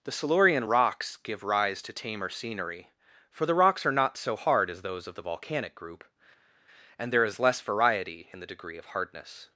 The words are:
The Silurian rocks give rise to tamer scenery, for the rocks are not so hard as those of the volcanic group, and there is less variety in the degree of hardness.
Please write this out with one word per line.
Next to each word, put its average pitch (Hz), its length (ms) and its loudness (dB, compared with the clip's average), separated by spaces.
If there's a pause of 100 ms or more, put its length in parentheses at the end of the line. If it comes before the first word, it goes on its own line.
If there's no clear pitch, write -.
The - 80 -6
Silurian 160 540 4
rocks 113 540 2
give 104 260 -8
rise 101 380 2
to - 100 -12
tamer 107 380 -6
scenery, 95 600 -8 (400)
for - 140 -6
the 165 100 0
rocks 180 300 4
are 143 80 2
not 135 240 2
so 120 180 -4
hard 107 360 2
as 87 120 -10
those 92 240 -6
of 90 80 -12
the - 80 -12
volcanic 90 540 -8
group, 85 300 -16 (920)
and 120 160 -6
there 120 100 6
is 104 160 -2
less 123 220 4
variety 101 720 0
in 92 80 -14
the 87 60 -10
degree 87 320 -12
of 80 80 -16
hardness. - 680 -8